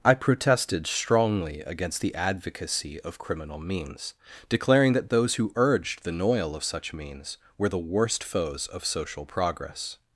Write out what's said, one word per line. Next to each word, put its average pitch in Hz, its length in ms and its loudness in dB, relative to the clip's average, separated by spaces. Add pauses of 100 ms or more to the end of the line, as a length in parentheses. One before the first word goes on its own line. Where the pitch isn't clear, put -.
I 131 120 10
protested 123 720 2
strongly 104 800 2
against 87 340 -4
the - 140 -2
advocacy 85 840 -4
of - 180 -10
criminal 78 400 -6
means, 85 560 -6 (340)
declaring 131 440 6
that 92 180 0
those 120 240 2
who 110 200 0
urged 120 480 2
the 85 140 -4
noil 92 380 0
of 76 80 -8
such - 280 -6
means 71 460 -12 (180)
were 101 140 0
the 95 80 -2
worst 92 460 0
foes 80 420 -4
of - 180 -10
social 73 440 -6
progress. - 720 -4 (160)